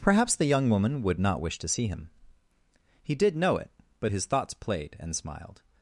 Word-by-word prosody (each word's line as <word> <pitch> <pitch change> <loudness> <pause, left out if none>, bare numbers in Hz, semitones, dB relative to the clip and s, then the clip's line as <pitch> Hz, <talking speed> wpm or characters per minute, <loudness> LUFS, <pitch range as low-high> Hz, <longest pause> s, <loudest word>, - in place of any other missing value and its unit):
Perhaps 225 +4 +5
the 165 - +1
young 135 -3 +4
woman 110 +6 +2
would 90 -1 0
not 95 -4 +1
wish 85 - -4
to 85 - -9
see 115 +8 +1
him. 85 -3 -9 0.9
He 150 - -3
did 205 +4 +3
know 180 +3 +3
it, - - -12 0.3
but 110 -3 -1
his 95 -3 -2
thoughts 135 +6 -1
played 90 -9 -6
and 80 0 -5
smiled. - - -9
110 Hz, 205 wpm, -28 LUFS, 90-145 Hz, 0.9 s, Perhaps